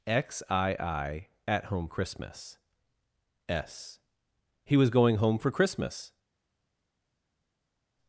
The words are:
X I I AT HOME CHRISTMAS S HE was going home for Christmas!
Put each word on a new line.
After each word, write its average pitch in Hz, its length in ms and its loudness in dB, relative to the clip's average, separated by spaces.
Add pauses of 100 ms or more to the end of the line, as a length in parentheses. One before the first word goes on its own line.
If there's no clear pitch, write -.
X 120 420 -2
I 95 300 0
I 78 480 -6 (200)
AT 104 180 -2
HOME 87 220 -4
CHRISTMAS - 720 -10 (920)
S - 520 -8 (640)
HE 143 120 2
was 131 140 6
going 120 260 6
home 110 220 2
for 135 140 -2
Christmas! - 600 -2 (2000)